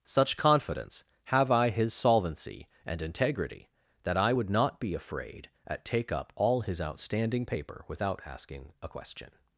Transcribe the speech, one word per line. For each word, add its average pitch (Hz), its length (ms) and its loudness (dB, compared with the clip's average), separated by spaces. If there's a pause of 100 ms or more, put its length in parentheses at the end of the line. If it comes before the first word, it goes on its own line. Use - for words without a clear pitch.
Such - 320 2
confidence 85 640 2 (220)
have 131 260 4
I 120 180 6
his 113 240 0
solvency 90 720 2 (180)
and 82 160 -4
integrity 85 680 -2 (340)
that 90 140 0
I 107 160 4
would 120 180 0
not 110 300 2
be 95 160 -2
afraid - 540 -10 (180)
at - 180 -6
take 117 260 -2
up 69 240 -4
all 120 260 2
his 90 200 -4
outstanding 113 640 -2
paper - 460 -6
without 98 360 -2
asking 67 480 -12 (100)
a 73 60 -10
question. - 440 -12 (280)